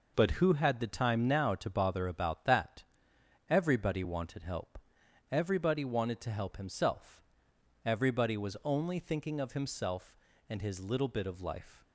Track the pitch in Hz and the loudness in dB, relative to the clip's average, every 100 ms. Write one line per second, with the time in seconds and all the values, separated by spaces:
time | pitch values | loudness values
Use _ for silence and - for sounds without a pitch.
0 | _ - 107 - 185 151 151 120 117 - | _ 2 2 4 4 4 2 0 -4 0
1 | 123 117 120 147 135 95 - 101 95 92 | 2 2 4 2 2 -2 -2 0 2 2
2 | 90 85 87 80 - 123 - - - _ | -4 -2 -2 -2 4 4 2 -16 -20 _
3 | _ _ _ _ _ 175 165 123 101 92 | _ _ _ _ _ 2 4 2 2 -2
4 | 90 85 82 85 80 85 - - _ _ | -2 -4 -6 -10 -6 -6 -6 -18 _ _
5 | _ _ _ 139 170 190 160 151 135 117 | _ _ _ -2 0 0 2 0 0 0
6 | 117 117 120 107 98 - 98 - 151 - | 0 -2 -4 -2 -4 -4 -10 0 0 0
7 | - - _ _ _ _ _ _ 117 107 | -12 -20 _ _ _ _ _ _ -2 2
8 | 131 123 117 107 101 101 147 143 165 180 | 2 2 0 0 -4 -4 -2 0 0 -4
9 | - 156 156 151 131 147 139 - 92 92 | -2 -4 -2 -4 -4 -4 -6 -4 -4 -4
10 | - _ _ _ _ 107 104 90 98 131 | -8 _ _ _ _ -6 -4 -6 -4 -2
11 | 135 113 95 90 87 - - - _ | -2 -2 -4 -6 -6 -8 -12 -20 _